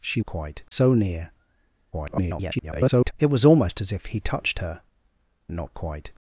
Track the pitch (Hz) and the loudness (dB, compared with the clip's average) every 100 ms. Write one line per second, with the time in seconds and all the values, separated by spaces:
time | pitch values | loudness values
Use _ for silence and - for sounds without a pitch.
0 | - 120 - 85 76 - - - 131 123 | -4 -4 -4 -6 -8 -12 -6 2 4 4
1 | 98 82 80 _ _ _ _ _ _ 82 | 2 -4 -10 _ _ _ _ _ _ -10
2 | 76 - 87 82 90 - 80 78 127 123 | -6 -2 -2 -2 -4 -6 -6 -2 2 4
3 | 127 - 147 135 139 160 92 - 98 98 | 2 2 2 6 6 8 4 0 -4 -6
4 | - 104 - - - - 85 85 _ _ | -6 -6 -4 -4 -4 -4 -6 -8 _ _
5 | _ _ _ _ - 85 76 - 82 76 | _ _ _ _ -10 -8 -8 -8 -8 -8
6 | - - _ | -12 -20 _